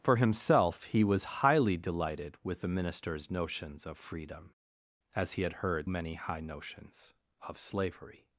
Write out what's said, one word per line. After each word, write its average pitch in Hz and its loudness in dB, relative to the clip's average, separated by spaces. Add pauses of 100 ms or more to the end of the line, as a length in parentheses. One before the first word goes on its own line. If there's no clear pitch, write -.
For 127 6
himself, 113 4
he 110 4
was 101 2
highly 135 6
delighted 80 -4
with 90 -4
the 92 -2
minister's 87 -4
"notions 82 -4
of 80 -10
freedom," 80 -12 (640)
as 92 0
he - -2
had 87 0
heard 85 -2
many 85 -4
high 80 -6
notions - -14 (280)
of - -12
Slavery. - -4 (100)